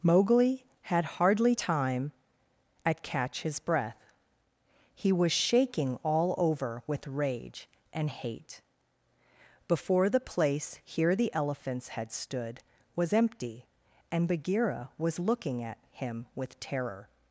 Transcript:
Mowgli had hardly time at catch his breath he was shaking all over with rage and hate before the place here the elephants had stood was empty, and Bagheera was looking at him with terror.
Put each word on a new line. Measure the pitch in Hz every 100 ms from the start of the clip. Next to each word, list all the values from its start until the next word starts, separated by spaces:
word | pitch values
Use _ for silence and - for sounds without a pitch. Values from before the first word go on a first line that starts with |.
Mowgli | 170 175 202 240 254 262 _ _
had | - 175
hardly | 160 - 180 208 240
time | 240 - 156 131 127 143 _ _ _ _ _ _ _
at | 165 156
catch | - 143 123 -
his | 160 147
breath | - 160 110 - _ _ _ _ _ _ _ _ _
he | - 190
was | 180 170
shaking | - - 240 262 - 135 123
all | 156 156 175 -
over | 170 151 123 117 -
with | 147 143
rage | 135 143 123 123 - - _ _
and | 160 151
hate | - 120 113 - - _ _ _ _ _ _ _ _ - _ -
before | 165 - 185 190
the | 247
place | 254 - 151 143 - -
here | - - 165
the | 190 240
elephants | 165 147 143 - 127 -
had | - 113
stood | - - 127 117 123 _ _ _
was | - 170
empty, | 214 226 - 123 113 _ _ _ _ _
and | 170 170
Bagheera | 170 160 202 226 123 127 -
was | 165 160
looking | 180 240 160 123
at | 117 110 _
him | - 127 117 120
with | - 127 -
terror. | - 135 123 98 110 _ _